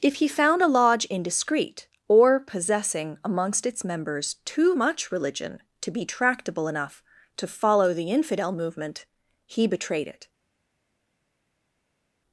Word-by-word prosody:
If 280 Hz, -1 st, +2 dB
he 310 Hz, 0 st, +2 dB
found 310 Hz, +4 st, +3 dB
a 355 Hz, -, +6 dB
lodge 240 Hz, -4 st, +5 dB
indiscreet, 190 Hz, -, -2 dB, 0.2 s
or 250 Hz, +5 st, +7 dB
possessing 185 Hz, -, -3 dB
amongst 195 Hz, +1 st, -1 dB
its 240 Hz, -2 st, -4 dB
members 155 Hz, -5 st, -5 dB
too 340 Hz, +4 st, +2 dB
much 320 Hz, -1 st, -1 dB
religion -, -, -5 dB, 0.2 s
to -, -, -6 dB
be -, -, -5 dB
tractable 250 Hz, -10 st, -1 dB
enough 150 Hz, -3 st, -6 dB, 0.3 s
to -, -, -6 dB
follow 205 Hz, -4 st, +3 dB
the 170 Hz, +2 st, -5 dB
Infidel 205 Hz, -, -1 dB
movement, 165 Hz, -3 st, -8 dB, 0.4 s
he 225 Hz, 0 st, 0 dB
betrayed 170 Hz, -, -3 dB
it. -, -, -17 dB
210 Hz, 125 wpm, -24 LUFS, 170-265 Hz, 0.4 s, or